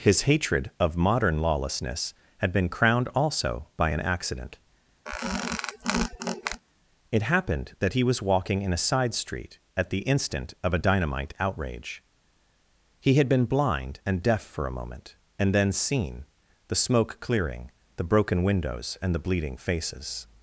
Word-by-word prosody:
His 105 -2 +6
hatred 145 - +2
of 85 -1 +1
modern 95 -3 +3
lawlessness 75 -4 -1 0.2
had 95 - 0
been 90 -2 +1
crowned 115 +5 +4
also 145 - 0
by 80 -2 +2
an 75 +1 -1
accident. 90 -9 -3 2.5
It 110 - +2
happened 150 - 0
that - - +1
he 125 -1 +3
was 125 0 +2
walking 95 0 +1
in 95 -3 -1
a 85 - +1
side 130 -4 +2
street - - -4 0.2
at - - 0
the 95 - -2
instant 115 - -1
of 90 0 0
a - - +3
dynamite 80 -6 +1
outrage. - - -5 1.0
He 135 - +4
had 145 -2 +5
been 130 -2 +4
blind 110 - 0
and 95 -2 0
deaf 110 +2 +2
for - - -6
a 65 - -6
moment, - - -11 0.2
and 100 -1 +2
then 100 -1 +5
seen, 90 - 0 0.4
the - - -3
smoke 115 -3 +3
clearing, 80 - -2 0.3
the - - -3
broken 90 -1 +3
windows 95 -2 -1
and 95 -2 0
the 85 - -3
bleeding 75 -7 -2
faces. 85 -3 -4
95 Hz, 150 wpm, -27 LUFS, 75-115 Hz, 2.5 s, His